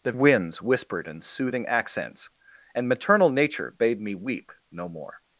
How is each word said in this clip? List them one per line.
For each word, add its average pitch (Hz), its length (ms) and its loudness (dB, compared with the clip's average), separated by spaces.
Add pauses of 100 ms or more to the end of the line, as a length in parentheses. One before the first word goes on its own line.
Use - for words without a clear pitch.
The 127 80 0
winds 120 500 4
whispered 101 460 -2
in 80 160 -12
soothing 127 420 -4
accents, - 640 -4 (460)
and 123 140 -2
maternal 180 400 4
Nature 135 440 0
bade 113 280 2
me 104 140 -6
weep 101 360 -8 (180)
no 87 200 -10
more. 80 320 -14 (180)